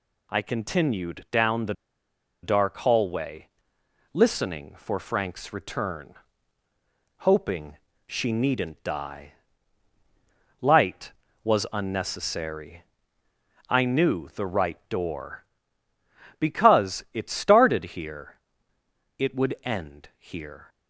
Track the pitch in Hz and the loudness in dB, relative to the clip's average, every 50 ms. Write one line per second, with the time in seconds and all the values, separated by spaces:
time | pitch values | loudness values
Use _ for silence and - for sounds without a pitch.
0 | _ _ _ _ _ _ 98 104 107 - 127 113 107 - - 185 165 147 113 92 | _ _ _ _ _ _ -4 -4 -4 -2 -4 -4 -4 -2 0 0 0 2 0 -2
1 | 87 85 82 - - _ - 117 113 110 113 117 113 101 101 _ _ _ _ _ | -4 -6 -8 -12 -12 _ 0 2 2 2 0 -2 -2 -4 -6 _ _ _ _ _
2 | _ _ _ _ _ _ _ _ - 90 104 101 98 95 - - - 127 120 113 | _ _ _ _ _ _ _ _ -2 2 4 4 4 2 -2 -2 2 4 4 4
3 | 104 90 85 85 78 78 78 78 - _ _ _ _ _ _ _ _ _ _ _ | 2 0 -4 -6 -6 -6 -10 -16 -18 _ _ _ _ _ _ _ _ _ _ _
4 | _ _ - 160 220 233 - - - 95 85 76 71 78 82 - - - 104 92 | _ _ 2 2 2 2 2 -2 -4 -4 -4 -8 -10 -14 -20 -16 -6 -6 -6 -6
5 | - - 117 104 98 92 90 - - - - 98 - - - 135 107 95 85 76 | -4 -4 -2 -2 -2 -4 -6 -12 -14 -10 -12 -10 -10 -8 -6 -6 -6 -6 -6 -10
6 | 69 - - - _ _ _ _ _ _ _ _ _ _ _ _ _ _ _ _ | -12 -18 -20 -20 _ _ _ _ _ _ _ _ _ _ _ _ _ _ _ _
7 | _ _ _ _ - 190 190 - - - 95 82 76 73 76 _ _ _ _ _ | _ _ _ _ 2 4 4 4 2 -4 -6 -6 -8 -14 -18 _ _ _ _ _
8 | _ - - - - 123 110 113 127 139 131 98 87 82 78 _ _ 92 78 73 | _ -10 -8 -4 -2 -2 0 0 0 0 0 -2 -4 -8 -8 _ _ -6 -6 -6
9 | 73 69 71 71 71 73 _ _ _ _ _ _ _ _ _ _ _ _ _ _ | -6 -8 -12 -14 -16 -20 _ _ _ _ _ _ _ _ _ _ _ _ _ _
10 | _ _ _ _ _ _ _ _ _ _ _ _ 123 135 156 156 110 92 - _ | _ _ _ _ _ _ _ _ _ _ _ _ 2 6 6 6 4 2 -4 _
11 | - - - _ _ _ _ _ _ 110 110 107 - - - 104 98 95 95 95 | -18 -20 -20 _ _ _ _ _ _ 0 2 2 0 -2 -4 -4 -4 -2 -2 -2
12 | 90 - - 90 - - - 90 80 80 78 78 76 80 82 82 _ _ _ _ | -4 -4 -8 -8 -8 -6 -6 -6 -6 -6 -8 -10 -12 -16 -18 -20 _ _ _ _
13 | _ _ _ _ _ _ _ _ _ _ _ _ _ - 120 127 127 123 123 143 | _ _ _ _ _ _ _ _ _ _ _ _ _ 0 0 2 2 2 2 2
14 | 175 165 107 85 73 - _ - 104 92 90 101 92 87 82 _ _ _ 113 95 | 2 2 0 -2 -6 -10 _ -6 -6 -2 0 0 0 0 -2 _ _ _ -4 -2
15 | 87 85 76 69 67 71 - - _ _ _ _ _ _ _ _ _ _ _ _ | -2 -2 -4 -8 -10 -14 -16 -18 _ _ _ _ _ _ _ _ _ _ _ _
16 | _ _ _ _ - - _ _ 156 156 - - 208 - 190 123 101 92 - - | _ _ _ _ -20 -20 _ _ -4 -4 -2 6 6 8 8 8 4 0 -6 -10
17 | - _ - 113 104 - - - - - 202 226 254 214 131 92 82 85 - 92 | -12 _ -8 -8 -6 -6 -10 -4 6 8 8 10 10 6 4 0 -2 -6 -10 -8
18 | 80 76 76 73 71 - - _ _ _ _ _ _ _ _ _ _ _ _ _ | -8 -8 -10 -12 -14 -18 -20 _ _ _ _ _ _ _ _ _ _ _ _ _
19 | _ _ _ - 135 131 127 127 131 131 131 - - 127 113 95 80 73 71 73 | _ _ _ -4 -4 -2 0 0 -2 -2 -2 -6 -4 -4 -4 -4 -4 -8 -14 -18
20 | - - _ _ _ - - 82 76 76 71 71 76 - _ _ _ | -20 -20 _ _ _ -12 -10 -10 -10 -10 -14 -18 -20 -20 _ _ _